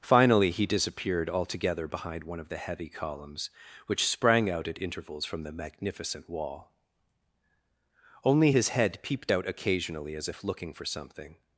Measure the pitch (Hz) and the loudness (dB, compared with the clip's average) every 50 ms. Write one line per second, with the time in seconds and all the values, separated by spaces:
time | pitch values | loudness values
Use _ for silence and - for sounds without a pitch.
0 | - - 131 123 127 123 117 104 98 90 85 - 104 95 107 98 - - - - | 6 8 8 8 10 8 8 6 6 4 4 0 0 2 2 0 0 -2 -6 -6
1 | - 98 90 85 82 82 85 92 87 - - 87 - 92 85 82 82 76 - 80 | -4 -2 0 0 0 0 0 -2 -2 -2 -4 -2 -2 -2 -2 -2 -4 -6 -6 -6
2 | - 87 82 82 76 80 87 82 78 76 85 80 - - 87 - 85 76 - - | -6 -6 -8 -8 -8 -8 -10 -10 -8 _ -8 -8 -6 -8 -8 -8 -8 -12 -8 -8
3 | - 78 73 71 71 73 73 - - - _ - - - - - - - 104 - | -6 -6 -6 -8 -12 -12 -10 -10 -12 -12 _ -20 -20 -20 -20 -20 -6 -4 -2 0
4 | - - - - - 117 113 117 110 98 87 82 80 82 80 - 92 87 - 90 | 0 -2 -2 2 4 4 6 6 4 2 -2 -2 -4 -6 -6 -6 -6 -6 -6 -8
5 | 78 - 76 76 76 - - 80 78 76 80 82 78 76 - _ 98 98 - - | -10 -10 -10 -10 -8 -8 -6 -8 -8 -8 -8 -8 -10 -10 -10 _ -6 -6 -6 -6
6 | 82 - - 71 71 - 85 80 76 69 71 76 - _ _ _ _ _ _ _ | -8 -8 -8 -10 -10 -8 -6 -6 -6 -6 -8 -12 -16 _ _ _ _ _ _ _
7 | _ _ _ _ _ _ _ _ _ _ _ _ _ _ _ _ _ _ _ _ | _ _ _ _ _ _ _ _ _ _ _ _ _ _ _ _ _ _ _ _
8 | _ - - - - 135 139 151 156 147 135 127 110 - - 131 113 98 85 - | _ -20 -20 0 2 4 6 6 6 6 6 4 2 2 2 2 2 2 0 -6
9 | - - 143 - - - 101 92 - 92 92 - - 107 92 90 85 - 82 76 | -6 -6 -6 -6 0 0 0 0 0 -4 -8 -4 0 0 0 0 -2 -4 -6 -8
10 | 73 76 78 78 78 - 82 - - 98 92 - 90 82 76 - 82 - - 82 | -8 -8 -8 -6 -8 -8 -8 -6 -6 -6 -6 -4 -8 -12 -10 -10 -10 -10 -8 -10
11 | 73 - _ - 76 73 80 _ _ _ _ | -10 -12 _ -16 -16 -16 -18 _ _ _ _